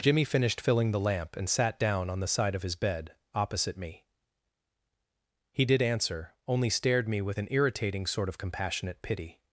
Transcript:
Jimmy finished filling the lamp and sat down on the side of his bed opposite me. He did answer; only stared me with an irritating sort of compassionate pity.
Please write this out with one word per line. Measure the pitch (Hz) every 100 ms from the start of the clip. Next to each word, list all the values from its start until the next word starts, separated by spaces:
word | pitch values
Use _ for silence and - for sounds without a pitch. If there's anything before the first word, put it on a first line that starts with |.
Jimmy | 139 151
finished | 143 135 120 -
filling | - 117 113
the | 104
lamp | 101 95 80 -
and | 95
sat | - 117 -
down | 110 98 90
on | 95
the | 92
side | - 101
of | 95
his | 95
bed | 87 107 82 80 - _
opposite | 107 101 98 - 90
me. | 85 - _ _ _ _ _ _ _ _ _ _ _ _ _ _ _
He | -
did | 127 131
answer; | 120 117 - 82 90 _ -
only | 127 120
stared | - 131 123 110
me | 104
with | 98 101
an | 104
irritating | 135 143 - 104 95 95
sort | - 95
of | -
compassionate | 95 - 95 - 92 -
pity. | - 92 80 - _